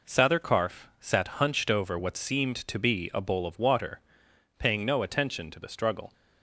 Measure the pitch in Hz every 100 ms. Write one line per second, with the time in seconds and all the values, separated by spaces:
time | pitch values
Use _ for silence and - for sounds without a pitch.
0 | - - 131 165 - 104 87 - - _
1 | - 101 92 - 143 143 - 104 92 87
2 | 90 - - 135 131 120 - 104 120 104
3 | 85 110 95 92 87 - 123 123 - -
4 | _ _ _ _ _ _ 120 107 107 139
5 | 98 - 143 - 80 - - - 113 95
6 | - _ _ _